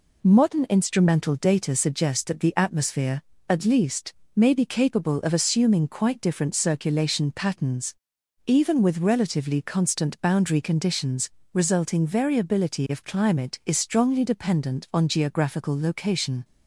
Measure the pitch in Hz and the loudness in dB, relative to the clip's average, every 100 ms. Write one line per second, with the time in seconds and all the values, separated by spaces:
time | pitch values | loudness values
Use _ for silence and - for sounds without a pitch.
0 | _ _ 190 208 302 311 269 196 - 196 | _ _ 6 6 6 2 2 0 2 2
1 | 175 165 160 143 185 196 - 131 156 139 | 4 4 0 0 2 0 0 -2 -2 0
2 | 156 131 - 156 165 - 185 160 139 - | -2 -2 -6 -2 0 0 -2 -2 -4 -4
3 | 131 139 _ - - 175 208 262 147 - | -4 -4 _ -20 -2 0 2 2 0 -4
4 | - - - - 233 269 254 - 262 214 | -12 -20 -4 2 2 2 -2 0 0 0
5 | 160 143 160 165 - 233 240 196 151 - | -2 -2 0 0 0 2 4 4 0 0
6 | 226 254 180 - 151 - 175 151 160 151 | -2 0 -4 -2 -4 -2 -2 -2 -2 -2
7 | 156 - 147 - 196 185 135 127 - - | -2 -2 -4 -2 -6 -4 -4 -4 -8 -12
8 | _ _ _ _ - 262 302 302 185 165 | _ _ _ _ 0 2 2 2 2 2
9 | 180 247 208 151 143 143 - 190 180 - | 0 0 0 -2 -2 -4 -2 -2 -2 -2
10 | 151 - 175 190 185 156 - 160 180 - | -4 -2 0 0 2 0 0 0 0 -2
11 | 135 127 - - - 185 170 180 160 170 | -4 -4 -6 -12 -6 -2 0 0 0 0
12 | 160 214 277 277 170 202 175 - 135 143 | 0 0 0 -2 0 0 0 -2 -4 -6
13 | - 190 214 160 127 - - 165 - 226 | -6 -2 0 0 -2 -8 -4 -4 0 0
14 | 247 262 247 226 - 170 135 131 - 170 | 2 0 -2 -2 0 0 0 -6 -2 0
15 | 160 165 147 160 143 160 151 143 160 165 | 0 0 -2 0 -2 -2 -4 -2 -2 -2
16 | 202 180 - 127 123 _ | -4 -2 -4 -6 -8 _